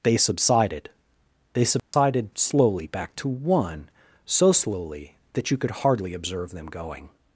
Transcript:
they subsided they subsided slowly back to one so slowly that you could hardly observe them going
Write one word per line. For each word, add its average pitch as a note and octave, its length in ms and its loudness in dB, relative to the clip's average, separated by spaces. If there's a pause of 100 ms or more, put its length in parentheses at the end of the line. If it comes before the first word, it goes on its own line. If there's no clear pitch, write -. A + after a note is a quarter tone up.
they A#2 140 4
subsided G#2 720 2 (640)
they B2 120 2
subsided C3+ 760 0
slowly G#2 480 2
back - 300 -8
to - 100 -6
one C3 640 -2 (360)
so - 260 4
slowly E2+ 680 -4 (160)
that - 180 -2
you C#3 60 2
could A#2+ 280 -6
hardly G2+ 280 2
observe F2 380 -8
them D#2+ 160 -12
going D2+ 420 -12 (260)